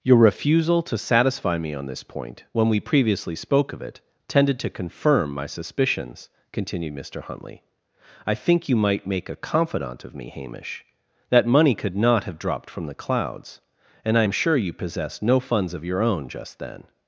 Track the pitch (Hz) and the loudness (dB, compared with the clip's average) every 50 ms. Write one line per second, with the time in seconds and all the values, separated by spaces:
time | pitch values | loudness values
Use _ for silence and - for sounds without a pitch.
0 | _ 131 127 117 117 107 - - - 147 156 165 160 160 170 170 165 - - 110 | _ 6 8 8 8 6 6 2 0 2 2 4 4 2 0 0 0 -2 -6 -6
1 | - - 123 117 123 135 127 - - 95 87 85 80 78 73 71 69 67 65 - | -2 2 2 4 4 2 0 0 -2 -2 -2 0 -2 -4 -6 -6 -6 -8 -8 -10
2 | - - - - 62 60 - - - _ _ 113 113 113 110 107 - - - 143 | -12 -12 -12 -10 -10 -10 -14 -18 -20 _ _ 0 2 2 2 0 0 2 2 2
3 | 123 110 101 - - 95 85 - - _ 143 139 139 143 - 71 65 - - - | 2 2 0 -2 -2 -8 -8 -8 -2 _ 0 0 2 0 -8 -10 -10 -12 -12 -14
4 | _ _ _ _ _ - - 143 139 139 135 - - 98 _ - 92 85 - - | _ _ _ _ _ 0 2 2 2 2 0 -2 -6 -8 _ -6 -8 -8 -8 0
5 | - 151 147 107 78 71 69 69 71 69 - 85 82 - - - 135 123 - - | 2 4 4 4 2 0 -4 -6 -6 -6 -8 -10 -10 -6 -2 -2 0 0 0 -4
6 | 65 60 - - - _ _ _ _ _ - 113 98 - - 87 85 78 73 71 | -6 -10 -12 -18 -20 _ _ _ _ _ -8 -8 -6 -4 -4 -4 -4 -6 -6 -8
7 | 67 - - 80 - - 67 50 50 50 53 - _ _ _ _ _ _ _ _ | -12 -10 -12 -12 -10 -10 -12 -12 -12 -14 -16 -16 _ _ _ _ _ _ _ _
8 | _ - - - - - 107 - - - 175 170 - - 127 110 104 101 101 - | _ -20 -20 -8 -4 -4 -4 0 2 2 2 2 4 2 2 4 4 2 2 0
9 | _ 95 98 92 - - 82 _ - - - 160 170 156 - 82 69 62 62 - | _ -4 -4 -4 -4 -6 -10 _ -6 -2 0 0 0 0 -2 -4 -4 -6 -8 -12
10 | - - - 71 60 60 - 71 67 62 57 50 - - - - _ _ _ _ | -14 -14 -12 -12 -12 -12 -10 -12 -10 -10 -10 -12 -10 -12 -12 -12 _ _ _ _
11 | _ _ _ _ _ _ 127 123 107 117 123 147 160 147 110 - - 101 87 98 | _ _ _ _ _ _ 4 4 6 6 4 6 6 4 2 2 -2 -4 0 2
12 | 110 120 120 104 - 95 82 78 - 92 73 62 - - - - 85 76 71 - | 2 4 4 2 0 -4 -10 -4 -4 -4 -4 -4 -6 -12 -10 -8 -8 -8 -8 -10
13 | - - 127 120 87 64 53 50 - - - - _ _ _ _ _ _ _ _ | -4 -2 -2 -2 -2 -4 -6 -10 -14 -18 -20 -20 _ _ _ _ _ _ _ _
14 | _ 110 110 117 110 101 101 - - 170 156 135 101 90 80 - 92 87 - 90 | _ 2 2 4 2 2 0 -2 0 0 0 0 0 -2 -4 -6 -8 -6 -4 -6
15 | 78 73 - - 107 110 127 131 127 - 123 104 92 85 87 78 78 87 90 92 | -6 -6 -8 -4 0 2 2 2 2 0 0 0 0 -2 -4 -8 -6 -4 -2 0
16 | 110 117 98 80 69 62 - 65 - - - _ 73 60 52 50 - _ _ _ | 0 0 0 -2 -4 -8 -12 -12 -12 -14 -14 _ -12 -12 -12 -16 -20 _ _ _
17 | _ | _